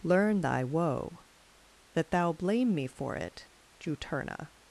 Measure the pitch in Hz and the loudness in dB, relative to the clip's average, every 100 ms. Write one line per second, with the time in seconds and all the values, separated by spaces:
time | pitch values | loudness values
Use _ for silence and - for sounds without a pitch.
0 | 165 180 208 202 147 127 127 156 170 127 | 4 4 4 2 2 0 0 0 0 0
1 | - 175 - - - - - - - - | -4 -10 -20 -20 -20 -20 -20 -20 -4 -2
2 | 160 180 170 160 185 226 254 170 131 - | 0 2 2 0 0 2 2 2 -2 -6
3 | 135 - 85 - - - - - - 147 | -6 -4 -8 -10 -20 -20 -20 -10 -6 -6
4 | - 143 - - 151 - - | -4 -6 -6 -10 -14 -18 -20